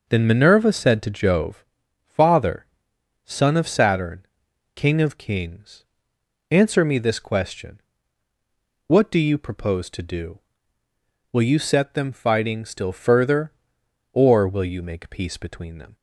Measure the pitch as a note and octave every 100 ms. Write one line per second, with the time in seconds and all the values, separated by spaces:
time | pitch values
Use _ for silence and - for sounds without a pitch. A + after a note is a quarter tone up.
0 | _ A#2 A2+ A#2 D3+ G#3+ A3 - C3 A2
1 | - G2+ G2+ F2 D#2+ - _ _ _ _
2 | _ - D#3+ E3+ G2 - _ _ _ _
3 | _ _ _ - C#3 E3 D#3+ - A2 F#2+
4 | F2 F2+ _ _ _ _ _ - C#3+ D#3
5 | D#3 - - G2 E2+ F2 - - _ _
6 | _ _ _ _ _ E3+ G#3+ - D#3 C3+
7 | A2+ - - G2+ F#2 - D#2+ - _ _
8 | _ _ _ _ _ _ _ _ - F3
9 | A3+ F3 D3+ D3 - G#2+ G#2+ F#2 F2+ -
10 | F2 F2 E2 E2+ _ _ _ _ _ _
11 | _ _ _ B2 A#2 D3+ - C#3+ C#3 D3
12 | C#3 B2 A#2 A2 A2+ A2 A2 - F#2 -
13 | - A#2+ B2+ D3 D#3 _ _ _ _ _
14 | _ B2 C3 A2+ F#2+ G2 F#2 F2+ F2 E2+
15 | - - F2 - F2 - E2+ E2 F2+ A2